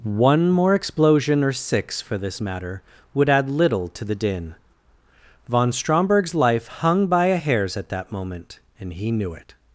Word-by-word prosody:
One 130 +11 +3
more 180 +2 +4
explosion 150 -5 +3
or 135 0 +1
six, 130 +1 -3
for - - -6
this 100 +1 -7
matter, 95 -2 -7 0.3
would 145 +1 +2
add 135 -1 +3
little 140 - +1
to 105 +5 -11
the 105 0 -3
din. 95 -6 -5 0.9
Von 120 0 +2
Stromberg's 170 +8 +1
life 115 -6 +2
hung 175 +4 +1
by 180 0 +3
a 190 -1 +2
hairs 115 - -1
at 100 - -8
that 95 +2 -7
moment 95 -3 -10 0.2
and 90 -2 -11
he 100 +6 -6
knew 105 -6 -3
it. 80 - -19
120 Hz, 170 wpm, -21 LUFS, 100-155 Hz, 0.9 s, more